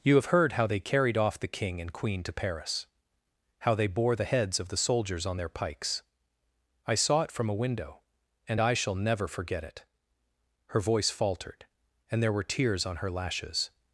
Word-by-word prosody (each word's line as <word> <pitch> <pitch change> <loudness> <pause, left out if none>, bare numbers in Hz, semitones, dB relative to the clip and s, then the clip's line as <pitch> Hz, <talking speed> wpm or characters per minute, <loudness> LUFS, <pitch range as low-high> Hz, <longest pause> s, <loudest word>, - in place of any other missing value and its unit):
You 140 0 +7
have 140 - +7
heard 175 -4 +5
how 115 -2 +3
they 105 -2 0
carried 125 +2 +2
off 105 -2 +2
the - - -4
King 90 -5 -5
and 85 0 -9
Queen 100 -6 -3
to - - -7
Paris - - -3 0.7
how 115 -2 +3
they 110 0 +2
bore 115 +5 +2
the 105 - -1
heads 105 -8 +1
of 90 - -8
the 100 - -7
soldiers 95 -8 +1
on 90 -1 -3
their 85 -2 -4
pikes. - - -3 0.8
I 115 - +2
saw 150 +8 +5
it - - -5
from 120 -3 -2
a 105 - -1
window, 120 0 -4 0.5
and 115 -1 0
I 115 +2 +5
shall 105 -4 0
never 105 -1 0
forget 95 -3 -5
it." - - -14 0.8
Her 115 - +1
voice 110 0 +3
faltered, 95 -6 -3 0.5
and 115 - +1
there 110 -2 +3
were 105 -1 0
tears 110 - +1
on 90 -2 -5
her 95 +3 -4
lashes. 90 -2 -2
110 Hz, 200 wpm, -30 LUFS, 95-115 Hz, 0.8 s, You